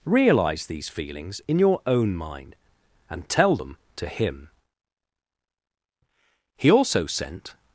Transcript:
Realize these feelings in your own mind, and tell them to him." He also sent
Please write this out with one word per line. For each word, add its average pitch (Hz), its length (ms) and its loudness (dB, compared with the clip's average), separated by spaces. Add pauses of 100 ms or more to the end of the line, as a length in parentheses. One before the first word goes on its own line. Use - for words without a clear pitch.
Realize 151 600 2
these 78 240 -10
feelings 76 580 -10
in 160 120 0
your 190 260 4
own 117 300 2
mind, 73 400 -10 (560)
and 80 180 -12
tell 180 280 4
them 69 240 -8 (180)
to 87 100 -8
him." 69 440 -6 (2000)
He - 160 4
also 185 360 4
sent - 480 -10 (200)